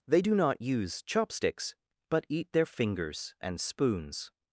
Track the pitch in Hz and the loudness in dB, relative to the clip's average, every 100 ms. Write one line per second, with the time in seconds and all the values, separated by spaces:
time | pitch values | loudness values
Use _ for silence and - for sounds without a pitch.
0 | - 165 196 208 156 - 120 127 92 - | 4 2 4 4 4 2 0 0 0 -6
1 | - 220 220 - 87 - - - _ _ | -2 -2 -2 0 -2 0 -10 -10 _ _
2 | _ 160 - 156 170 160 160 - 110 92 | _ -2 0 -6 0 0 0 0 -2 0
3 | 80 73 - _ 92 87 - - 135 92 | -4 -6 -12 _ -8 -4 -6 0 0 0
4 | 76 - - _ _ | -4 -10 -12 _ _